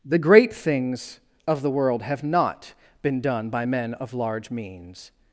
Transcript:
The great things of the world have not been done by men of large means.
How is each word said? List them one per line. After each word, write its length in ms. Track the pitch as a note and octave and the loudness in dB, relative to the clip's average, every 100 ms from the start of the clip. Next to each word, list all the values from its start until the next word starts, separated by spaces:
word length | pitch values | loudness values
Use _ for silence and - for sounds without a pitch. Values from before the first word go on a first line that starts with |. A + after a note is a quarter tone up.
The 140 | - E3 | 0 0
great 360 | D3+ G#3+ B3 | 8 8 8
things 640 | - D#3+ C#3 B2+ B2 - - _ _ - | -2 -2 0 -2 -6 -10 -18 _ _ -2
of 140 | D3 | 0
the 80 | C#3 | 0
world 320 | C3+ C3 A#2 | 0 0 0
have 220 | G#2+ C#3 | -4 -6
not 500 | D3 F3 B2 - - - _ _ | 0 0 0 -4 -18 -20 _ _
been 200 | C#3+ C3 | -2 0
done 280 | C#3 A#2 A2+ | -2 -2 -4
by 160 | B2 | -4
men 320 | A#2+ B2+ A#2 | -2 -2 -4
of 180 | A#2 B2 | -8 -8
large 360 | B2 A2+ A2 A2 | -4 -4 -4 -6
means. 640 | A#2+ G2+ F#2 F2 F#2 - _ _ | -10 -10 -14 -18 -20 -20 _ _